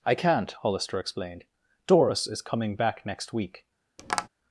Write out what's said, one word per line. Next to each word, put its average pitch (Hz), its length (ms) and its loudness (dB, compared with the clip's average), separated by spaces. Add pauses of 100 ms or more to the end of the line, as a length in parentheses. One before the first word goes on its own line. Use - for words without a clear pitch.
"I 127 120 2
can't," 143 480 2
Hollister 98 380 -2
explained. 90 480 -8 (420)
"Doris 143 400 6
is - 140 -8
coming 110 340 -4
back 110 300 -2
next - 280 -10
week." 107 320 -6 (880)